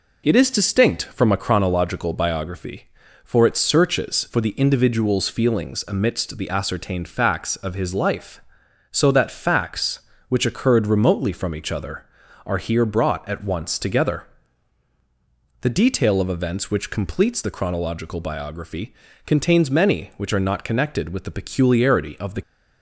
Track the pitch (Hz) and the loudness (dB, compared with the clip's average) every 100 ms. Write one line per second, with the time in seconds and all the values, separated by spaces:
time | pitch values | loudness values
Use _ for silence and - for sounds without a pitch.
0 | _ _ 143 208 262 - - - 247 82 | _ _ 4 4 4 0 0 4 4 2
1 | - - 117 98 - 107 95 90 87 87 | -10 0 2 2 2 2 4 2 0 -2
2 | 85 82 85 80 80 90 - - _ _ | -6 -2 -2 -2 -6 -10 -12 -14 _ _
3 | - - _ 120 117 - - 151 175 - | -20 -20 _ 4 4 4 2 2 2 0
4 | - - - 117 110 113 139 135 127 113 | -4 -6 -2 -2 -2 2 2 4 4 2
5 | 107 98 - - 117 107 71 67 - 98 | 2 0 0 0 0 0 -4 -10 -6 0
6 | 110 117 - 104 95 98 95 90 - 90 | 0 -2 -8 -8 -4 -4 -2 -6 -6 -6
7 | 82 - 120 82 - - 95 95 90 95 | -6 0 0 0 -6 -6 -6 -4 -4 -2
8 | 175 90 - - - _ _ _ _ - | -2 -4 -10 -20 -20 _ _ _ _ 0
9 | 139 135 113 - - 147 87 - - - | 4 4 0 -4 -2 -2 -2 -6 -6 -8
10 | _ _ _ 123 117 - 131 117 104 107 | _ _ _ 0 0 0 4 4 4 4
11 | 120 226 127 90 90 78 - 78 - 76 | 4 2 -2 -2 -6 -6 -6 -8 -8 -12
12 | _ _ _ - - 95 - 113 113 107 | _ _ _ -20 -6 -4 0 2 2 2
13 | 147 90 - 101 101 87 80 - 101 117 | 0 -2 -6 -8 -4 -4 -4 -6 -2 0
14 | 151 85 - _ _ _ _ _ _ _ | 0 -4 -10 _ _ _ _ _ _ _
15 | _ _ _ _ _ _ 127 117 247 - | _ _ _ _ _ _ -2 2 2 2
16 | 113 98 92 87 85 92 - 101 - - | 2 2 0 -2 -4 -6 -4 -4 -2 -4
17 | 98 - 226 233 101 - 90 87 85 80 | -4 0 0 0 -8 -4 -4 -2 -4 -6
18 | 80 87 82 76 73 80 82 82 - _ | -8 -8 -6 -6 -8 -10 -10 -10 -10 _
19 | - - - 151 - 170 143 143 202 92 | -20 -20 -2 0 4 2 4 2 2 0
20 | - - 101 101 95 101 - 117 147 - | -6 -8 -2 0 0 -2 -2 -2 -2 -4
21 | 82 90 - - - - 127 120 127 107 | -4 -8 -8 -10 -6 2 4 4 4 2
22 | 76 - 95 98 - _ _ _ | 0 -8 -8 -8 -12 _ _ _